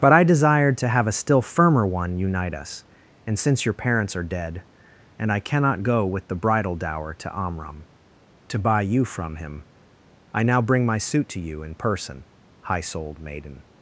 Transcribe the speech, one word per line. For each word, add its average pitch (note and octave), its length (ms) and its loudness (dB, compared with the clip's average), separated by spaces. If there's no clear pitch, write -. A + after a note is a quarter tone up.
But C#3 100 8
I E3 120 10
desired D3+ 560 4
to B2 80 0
have A#2 180 2
a G#2+ 60 0
still C3 320 2
firmer D#3+ 420 4
one F2+ 320 -2
unite F#2 380 -2
us, - 300 -14
and G#2+ 100 -2
since C#3 280 0
your A2 100 0
parents A2+ 400 -2
are F2 80 -4
dead, E2+ 400 -6
and A2 120 -2
I G#2 80 0
cannot C3+ 440 0
go A2+ 240 2
with F#2 220 -4
the F#2+ 80 -4
bridal G#2 380 0
dower D#2 420 -8
to - 220 -10
Amram, D#2+ 480 -8
to - 100 -4
buy G#2+ 220 2
you G#2+ 240 2
from E2 320 -8
him, D#2 320 -12
I A2 80 2
now B2 180 2
bring B2 240 2
my A2 140 0
suit - 300 -2
to - 100 -10
you D#2 240 -10
in D#2 100 -12
person, D#2+ 520 -6
high F2+ 220 -4
souled D#2 380 -10
maiden. D2 440 -14